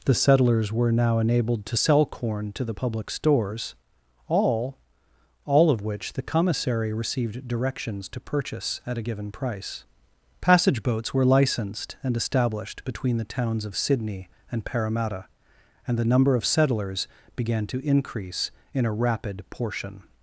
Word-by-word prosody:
The 135 - +5
settlers 120 -6 +5
were 120 +1 +2
now 115 0 +3
enabled 115 -1 +1
to 115 - -2
sell 150 +5 +6
corn 105 -5 -5
to 130 - -4
the 115 -3 -5
public 110 0 -4
stores, 115 -8 0 0.5
all 125 +4 +1 0.7
all 150 +3 +6
of 120 -7 +2
which 105 -2 -5
the 130 - -5
commissary 135 -10 +1
received 115 +2 -3
directions 120 -5 -3
to 125 - -10
purchase 145 +2 -4
at 125 -1 -4
a - - -3
given 105 -2 -6
price: 105 -3 -6 0.6
passage 180 -10 +5
boats 115 -1 -2
were 135 -1 +4
licensed 130 -6 +2
and 125 -3 -1
established 115 -3 -1
between 125 -1 -2
the 115 -1 -6
towns 115 -4 -2
of 105 -2 -8
Sydney 110 -9 -1 0.2
and 115 -3 -4
Parramatta, 110 -4 -2 0.6
and 120 - 0
the 115 0 +1
number 130 +2 +5
of 120 - 0
settlers 110 - +2 0.3
began 115 -2 -1
to 125 - -3
increase 125 -10 0 0.2
in 130 -3 +1
a 115 - 0
rapid 110 -3 -2
portion. 100 -4 -6
115 Hz, 150 wpm, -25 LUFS, 110-130 Hz, 0.7 s, sell